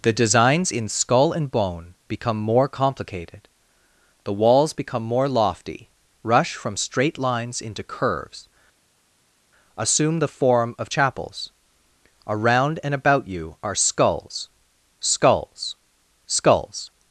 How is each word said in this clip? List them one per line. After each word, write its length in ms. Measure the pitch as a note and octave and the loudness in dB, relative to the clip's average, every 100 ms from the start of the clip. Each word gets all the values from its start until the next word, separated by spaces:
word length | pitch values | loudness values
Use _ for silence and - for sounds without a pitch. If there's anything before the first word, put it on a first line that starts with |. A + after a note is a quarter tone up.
The 100 | A#2 | 0
designs 580 | A2 A2+ A#2 B2 D#3 F#3 | 2 4 6 4 2 0
in 180 | A#2 G#2+ | -4 -6
skull 420 | - - B2 D#3 | -6 0 2 2
and 200 | E3 C#3+ | 0 -2
bone 420 | B2 G2 E2+ E2+ - _ | -2 -2 -6 -14 -20 _
become 300 | A2 A#2+ G#2+ | -6 -4 -4
more 300 | G#2+ A#2 C#3 | 0 2 2
complicated. 800 | - C3+ - G2 F#2 E2+ G#2 _ _ _ _ _ _ _ _ | 0 -2 -2 -10 -10 -12 -18 _ _ _ _ _ _ _ _
The 100 | - | -8
walls 400 | G2+ A2+ C3 D#3 | 2 4 4 2
become 300 | - - A#2+ | -4 -6 -6
more 260 | A2+ A#2+ C#3 | -4 -2 0
lofty, 600 | B2 G#2 E2+ - - - _ _ _ | 2 0 0 -12 -14 -16 _ _ _
rush 320 | A2 B2 E3+ | 2 2 2
from 220 | - A#2+ G2 | -6 -8 -6
straight 420 | - - D3 - | -6 -2 -2 -2
lines 420 | B2+ A#2+ A#2+ B2 | -4 -4 -6 -10
into 220 | A#2 G2+ | -10 -12
curves, 640 | - - B2 D#2+ - - - _ _ _ _ _ _ _ _ _ _ _ _ - | -12 -4 -2 -2 -8 -18 -20 _ _ _ _ _ _ _ _ _ _ _ _ -6
assume 440 | A2+ - D#3 E3 | -2 0 0 0
the 140 | D3 | -2
form 400 | - C3 A#2+ A#2 - | 0 2 4 0 -6
of 100 | A2+ | -6
chapels. 640 | - C3+ - - - - _ _ _ _ _ _ _ - | 0 0 0 -12 -12 -16 _ _ _ _ _ _ _ -6
Around 500 | G#2+ A#2 B2 C#3+ D#3+ | 0 2 2 2 -2
and 100 | C#3+ | -4
about 320 | C#3 C#3+ C#3 F#2+ | 0 2 2 0
you 300 | F2+ D#2+ - | -8 -10 -8
are 100 | G#2+ | -6
skulls, 760 | F#2 - - A#2+ D#2+ - - - _ _ _ _ _ | -2 -2 2 2 2 -6 -14 -14 _ _ _ _ _
skulls, 760 | - - C#3 F#2+ - - - - _ _ _ _ _ | -4 2 4 4 -2 -12 -14 -14 _ _ _ _ _
skulls. 640 | - D#3+ F#2+ - - - _ _ | 0 4 4 0 -14 -16 _ _